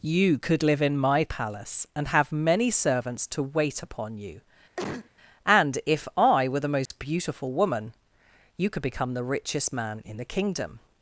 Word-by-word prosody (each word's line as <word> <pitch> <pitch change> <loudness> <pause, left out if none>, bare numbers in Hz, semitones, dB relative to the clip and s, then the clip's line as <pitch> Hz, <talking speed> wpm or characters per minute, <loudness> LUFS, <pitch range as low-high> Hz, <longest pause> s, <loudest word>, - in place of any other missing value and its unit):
You 165 -2 +3
could 160 +4 +1
live 150 -1 +4
in 145 -1 +3
my 140 +3 +3
palace 105 -7 -6
and 145 -1 -3
have 150 -1 +3
many 165 +10 +2
servants 125 - +1
to 150 - -3
wait 145 +1 -1
upon 110 0 -9
you, 105 -1 -13 1.0
and 140 -2 +6
if 155 -1 0
I 130 -1 +6
were 140 +2 -1
the 145 - -2
most 140 -3 -2
beautiful 150 -4 -4
woman, 125 - 0 0.6
you 190 +4 0
could 190 - -7
become 130 -1 -3
the 125 0 -4
richest 140 +3 -2
man 110 -4 -5
in 110 +2 -13
the 125 - -8
kingdom. 190 - -4
140 Hz, 170 wpm, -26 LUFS, 125-155 Hz, 1.0 s, and